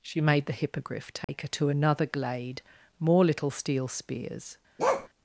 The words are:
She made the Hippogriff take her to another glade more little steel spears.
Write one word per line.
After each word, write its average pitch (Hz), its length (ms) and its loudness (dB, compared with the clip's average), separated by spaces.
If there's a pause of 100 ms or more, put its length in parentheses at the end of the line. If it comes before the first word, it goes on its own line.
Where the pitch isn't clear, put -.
She - 160 -4
made 147 280 4
the - 80 -4
Hippogriff - 580 -6
take - 300 -10
her 139 80 -8
to - 180 0
another 147 380 4
glade 127 560 -6 (400)
more 170 240 6
little 147 260 2
steel 131 380 -2
spears. - 680 -10 (680)